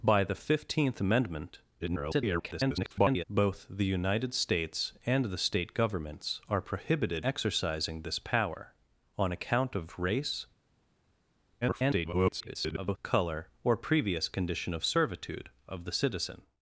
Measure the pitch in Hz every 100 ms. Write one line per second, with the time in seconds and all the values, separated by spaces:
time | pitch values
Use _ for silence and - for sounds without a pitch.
0 | - 104 98 95 - 151 - - 139 117
1 | 95 117 107 78 78 - _ _ 85 87
2 | 73 147 110 85 - 82 135 98 - -
3 | 101 135 - 104 101 90 - 101 98 92
4 | 95 107 123 - - 90 80 - - -
5 | - 131 117 92 - 95 85 - 113 95
6 | 76 76 - - - 101 - 95 - 160
7 | 104 82 123 - 107 - 85 78 - 80
8 | 80 - - 120 95 - - _ _ _
9 | _ - 95 90 - 123 131 98 80 -
10 | 90 120 147 - - _ _ _ _ _
11 | _ _ _ _ _ _ 120 - 135 104
12 | 82 90 92 - - - 80 80 95 98
13 | - 113 85 78 82 _ 127 113 - 160
14 | 104 85 - - 87 85 - 82 - 165
15 | 143 87 - 82 - _ - 92 87 -
16 | 135 95 - - - _